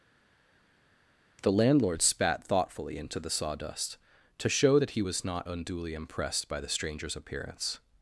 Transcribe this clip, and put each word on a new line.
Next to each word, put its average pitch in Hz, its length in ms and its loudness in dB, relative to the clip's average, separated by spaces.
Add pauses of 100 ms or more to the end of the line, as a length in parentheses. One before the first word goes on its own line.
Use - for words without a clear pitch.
(1400)
The 104 100 4
landlord 110 500 4
spat - 420 2
thoughtfully 76 540 -2
into 73 200 -8
the 78 120 -6
sawdust, 76 680 -4 (420)
to 113 120 0
show 139 280 6
that 139 160 4
he 107 100 0
was 90 240 -2
not 87 240 -4
unduly 85 480 -6
impressed 76 540 -6
by 73 120 -4
the 71 80 -10
stranger's 78 480 -6
appearance. - 640 -8 (200)